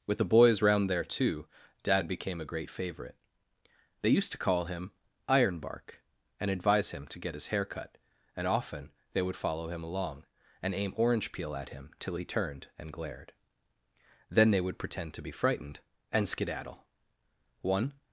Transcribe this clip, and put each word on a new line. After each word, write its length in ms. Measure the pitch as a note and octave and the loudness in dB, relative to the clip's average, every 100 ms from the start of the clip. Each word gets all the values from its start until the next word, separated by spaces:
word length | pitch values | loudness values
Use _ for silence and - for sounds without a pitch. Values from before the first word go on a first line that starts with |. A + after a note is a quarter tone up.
| - | -4
With 120 | G2+ | 0
the 80 | |
boys 380 | F#2+ A2 A#2+ G#2+ | 6 8 8 8
round 260 | G#2 G#2 G2 | 4 4 4
there, 160 | F2+ | 0
too, 420 | E2 - B2 D#2 - - - _ | -2 0 0 0 -8 -20 -20 _
Dad 240 | - G2 E2+ | 0 2 2
became 340 | F#2 - E2+ | -4 -4 -6
a 80 | D#2 | -6
great 220 | D#2+ D2+ | -6 -6
favourite. 440 | - F2+ D#2+ B1 - _ _ _ _ _ _ _ _ | -6 -6 -6 -12 -14 _ _ _ _ _ _ _ _
They 80 | G#2+ | 4
used 220 | D#3+ - | 4 2
to 60 | - | -2
call 280 | - F2+ | 0 0
him 280 | E2+ F2 F2+ _ _ _ - | 0 -6 -8 _ _ _ 0
"Ironbark" 760 | C3+ A2 F2 D#2 - - - _ _ _ _ | 2 4 0 -8 -10 -14 -20 _ _ _ _
and 120 | G2+ | -4
advise 400 | F#2+ G2+ G#2 G2+ | 0 4 4 2
him 160 | D2 C#2+ | -6 -10
to 100 | F2+ | -8
get 160 | E2+ | -8
his 140 | D2+ - | -6 -2
hair 160 | G#2 | -2
cut, 340 | G2 - - _ _ _ _ - | -2 -6 -10 _ _ _ _ -4
and 100 | F2+ | 0
often 440 | A2+ - D2+ C#2+ _ _ | 0 -2 -10 -12 _ _
they 100 | G2 | -2
would 140 | F#2 F2+ | 0 -2
follow 320 | E2+ D#2+ E2 | -2 -2 -4
him 140 | E2+ | -6
along 420 | E2 F#2+ E2+ C#2+ - _ _ _ | -4 -4 -4 -6 -16 _ _ _
and 120 | F#2+ | -4
aim 180 | F#2 G2+ - | -2 -4 0
orange 360 | A#2 A#2 - | 2 2 -2
peel 220 | - D#2+ | -6 -6
at 160 | C#2 C#2 | -6 -8
him 200 | - C#2+ - | -12 -14 -10
till 160 | - | -6
he 100 | F2 | -6
turned 440 | F2 - F2 C#2+ - - | -2 -2 -2 -6 -14 -12
and 160 | D#2+ | -10
glared. 400 | D#2+ D#2 B1+ - _ _ _ _ _ _ _ _ _ _ | -8 -8 -8 -16 _ _ _ _ _ _ _ _ _ _
Then 200 | F#2 A2 | 4 6
they 100 | G2 | 4
would 180 | F2+ - | 0 -4
pretend 360 | - - E2 | -6 -6 -6
to 80 | - | -8
be 80 | D#2 | -10
frightened, 500 | - C3 C3 C#2+ D2 _ _ _ | -2 0 0 -8 -12 _ _ _
and 180 | A2 G2+ | 0 2
skedaddle. 560 | - F2 D#2 - - _ _ _ _ _ _ _ _ | 0 -2 -4 -10 -14 _ _ _ _ _ _ _ _
One 380 | F#2 F#2+ C3+ - _ | 0 0 0 -6 _